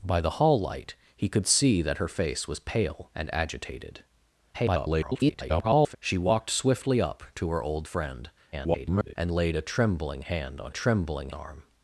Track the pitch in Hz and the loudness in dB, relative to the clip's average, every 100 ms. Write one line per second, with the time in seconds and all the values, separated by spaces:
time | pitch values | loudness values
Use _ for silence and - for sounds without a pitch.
0 | 92 87 80 - 156 135 82 67 - - | 2 2 2 4 4 6 2 -6 -12 -18
1 | _ _ 101 107 95 - 139 92 76 73 | _ _ 0 2 4 4 6 4 2 0
2 | 87 - 80 64 - 73 - 117 95 - | -2 0 -2 -2 -6 -8 -2 0 -2 -4
3 | - - 80 78 80 - - - - - | -12 -8 -4 -2 -2 -6 -10 -12 -14 -18
4 | _ _ _ _ _ - 117 85 76 80 | _ _ _ _ _ -2 0 2 2 0
5 | - 131 143 - - 85 113 139 147 - | 0 0 0 0 -2 0 4 4 4 0
6 | - 95 90 110 - - 131 127 - 123 | -2 0 2 2 0 0 2 2 2 2
7 | 87 - - - 87 82 65 78 78 90 | 0 -4 -14 -6 -2 -2 -2 -4 -4 -4
8 | 73 64 62 _ _ 73 82 85 - 98 | -4 -8 -14 _ _ -6 -2 0 2 0
9 | - - 87 85 85 80 - - 113 85 | 0 -2 0 2 2 0 -2 2 2 2
10 | 76 69 - 85 67 67 - - 127 110 | -2 -6 -4 -4 -4 -10 -10 -2 2 2
11 | 82 71 67 71 73 76 _ _ | 0 -4 -6 -10 -12 -16 _ _